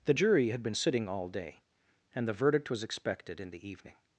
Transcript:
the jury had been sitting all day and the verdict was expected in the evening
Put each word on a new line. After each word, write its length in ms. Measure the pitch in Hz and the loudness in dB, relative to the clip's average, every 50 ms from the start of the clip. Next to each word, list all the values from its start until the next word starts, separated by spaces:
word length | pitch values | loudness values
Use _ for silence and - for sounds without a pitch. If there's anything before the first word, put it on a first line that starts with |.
| _ | _
the 80 | - | 2
jury 380 | 143 139 180 220 208 151 123 113 | 2 4 4 6 6 6 4 2
had 120 | 110 123 | 0 -2
been 120 | 113 117 107 | -4 -4 -4
sitting 360 | - - 170 131 120 110 92 | 0 0 2 2 2 0 -2
all 180 | 95 98 90 | -4 -4 -4
day 340 | 90 95 101 90 73 - _ _ _ _ _ _ _ _ _ _ _ _ | -6 -6 -8 -8 -8 -14 _ _ _ _ _ _ _ _ _ _ _ _
and 120 | 131 120 | -2 -2
the 60 | 110 107 | -2 0
verdict 360 | 95 131 147 147 147 147 - | 2 4 4 4 2 0 -2
was 120 | 131 104 | -4 -4
expected 580 | 113 107 - - _ 117 95 - - - 85 87 | -4 -6 -8 -6 _ -4 -4 -4 -6 -12 -10 -10
in 100 | 98 92 | -10 -12
the 180 | 87 87 92 | -12 -12 -12
evening 280 | 101 95 - _ - - _ _ _ _ | -12 -14 -14 _ -20 -20 _ _ _ _